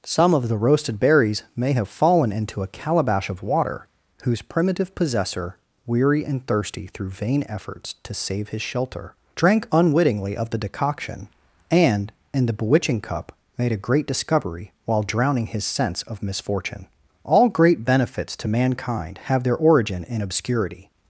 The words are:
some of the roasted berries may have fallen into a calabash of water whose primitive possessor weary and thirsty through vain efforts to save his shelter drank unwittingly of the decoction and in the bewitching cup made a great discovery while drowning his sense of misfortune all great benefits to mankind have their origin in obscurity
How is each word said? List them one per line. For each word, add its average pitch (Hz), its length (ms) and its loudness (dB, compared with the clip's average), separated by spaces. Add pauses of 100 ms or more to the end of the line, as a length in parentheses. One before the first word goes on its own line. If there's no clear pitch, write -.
some 175 300 2
of 123 160 0
the 113 80 0
roasted 117 460 2
berries 123 420 4 (140)
may 127 160 0
have 117 160 0
fallen 156 420 2
into 104 320 -4
a 95 60 -4
calabash 131 600 0
of 92 140 -8
water 143 460 -4 (340)
whose 120 200 -2
primitive 180 520 -2
possessor 98 640 -2 (300)
weary 131 380 2
and 131 220 -6
thirsty 101 480 -4
through 95 140 -6
vain 120 400 -2
efforts - 560 -12
to 104 100 -10
save 101 360 -6
his 110 120 -6
shelter - 520 -6 (200)
drank 202 380 4
unwittingly 147 640 2
of 113 140 -4
the 110 80 -2
decoction - 680 -6 (400)
and 117 440 4 (200)
in 131 140 2
the 113 60 0
bewitching 113 480 2
cup - 320 -8 (240)
made 120 160 0
a 101 140 -4
great 143 200 2
discovery 95 680 -4 (120)
while 107 180 0
drowning 117 440 0
his 101 180 -6
sense 101 380 -4
of - 200 -10
misfortune - 640 -6 (380)
all 208 240 4
great 165 360 4
benefits 127 520 0
to - 120 -4
mankind 117 800 -2
have 131 180 0
their 123 140 0
origin 110 480 4
in 113 180 -4
obscurity 95 680 -4 (200)